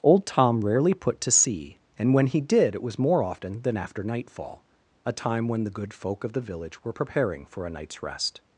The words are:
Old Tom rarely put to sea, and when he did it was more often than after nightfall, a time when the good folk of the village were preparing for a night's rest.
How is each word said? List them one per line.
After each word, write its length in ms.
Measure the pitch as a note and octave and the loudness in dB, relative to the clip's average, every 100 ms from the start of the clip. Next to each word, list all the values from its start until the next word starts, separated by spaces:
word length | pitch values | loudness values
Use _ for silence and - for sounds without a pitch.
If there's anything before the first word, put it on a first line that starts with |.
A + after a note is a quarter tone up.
Old 220 | D3+ G3 | 8 6
Tom 360 | - - B2+ A#2 | 4 4 4 4
rarely 340 | G2+ A#2+ E3 | 2 2 2
put 260 | F#3 - - | 2 -2 -2
to 100 | - | 2
sea, 460 | - - F2 C#2+ - _ - | 4 4 0 -10 -18 _ -2
and 160 | A2+ | 4
when 120 | C3+ | 4
he 160 | C3+ D#3 | 4 0
did 320 | C#3 A#3 C3+ | 2 4 4
it 80 | F#2+ | 0
was 160 | A#2+ - | -6 -2
more 240 | C3+ F3 | 0 2
often 400 | F#2 E2 F#2+ G#2+ | 0 -4 -8 -4
than 160 | B2 G#2+ | -4 -4
after 260 | F#2 - | -6 -8
nightfall, 600 | G2+ A#2 A#2+ - D2+ - _ _ _ _ | -6 -6 -8 -12 -12 -14 _ _ _ _
a 80 | A#2+ | -8
time 340 | - A#2+ A#2 A#2 | -4 -2 -2 -2
when 160 | A2+ | -2
the 60 | G#2+ | -4
good 240 | G2+ G2+ | -6 -10
folk 300 | - F#2+ G2+ | -8 -6 -6
of 100 | A#2 | -4
the 80 | C3 | -6
village 420 | A2+ E2+ E2 - | -6 -8 -10 -10
were 80 | A#2 | -12
preparing 560 | - - D3+ A2+ C#2+ | -6 -4 -2 -2 -4
for 220 | - - F2 | -10 -10 -8
a 40 | |
night's 300 | D#2+ D#2 - | -8 -12 -10
rest. 400 | D2+ - - - _ | -10 -6 -8 -8 _